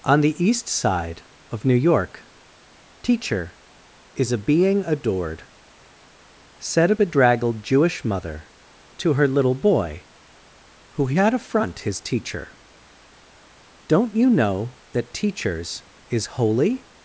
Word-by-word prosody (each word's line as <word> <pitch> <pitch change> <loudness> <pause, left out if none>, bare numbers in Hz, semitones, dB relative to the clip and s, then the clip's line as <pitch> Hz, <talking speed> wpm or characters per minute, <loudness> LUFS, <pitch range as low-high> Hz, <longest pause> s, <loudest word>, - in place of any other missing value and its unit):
On 140 +3 +5
the 150 +3 +1
East 235 +4 +1
Side 85 -2 -1 0.3
of 115 +1 -8
New 130 - +5
York, 155 +8 +1 0.8
"Teacher" 215 - -2 0.6
is 125 -2 -1
a 120 - +1
being 180 - +3
adored. 95 - -3 1.2
Said 170 +4 +2
a - - +5
bedraggled 120 - +2
Jewish 150 +8 +2
mother 85 -8 -6 0.5
to 160 -4 +1
her 145 +1 +4
little 135 -2 +2
boy 125 - 0 0.9
who 140 - -1
had 195 - +3
affront 230 -3 -2
his - - -5
teacher, - - -6 1.3
"Don't 230 -2 +2
you 245 +3 +4
know 110 - +1 0.2
that 120 0 -4
teachers 95 - -4 0.3
is 115 -3 -1
holy?" 130 - 0
135 Hz, 115 wpm, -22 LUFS, -, 1.3 s, On